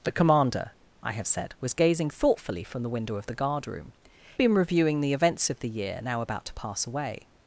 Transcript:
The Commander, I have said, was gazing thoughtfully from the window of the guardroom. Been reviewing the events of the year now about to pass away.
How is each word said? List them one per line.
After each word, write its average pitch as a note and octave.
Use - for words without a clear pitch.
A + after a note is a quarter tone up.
The -
Commander, D3
I A#2
have G#2+
said, -
was B2+
gazing E3
thoughtfully -
from -
the A#2+
window A2+
of G2+
the A#2
guardroom. C#3
Been A#3
reviewing E3
the C#3+
events E3
of B2+
the B2+
year G2
now A#2
about A#2
to -
pass -
away. B2+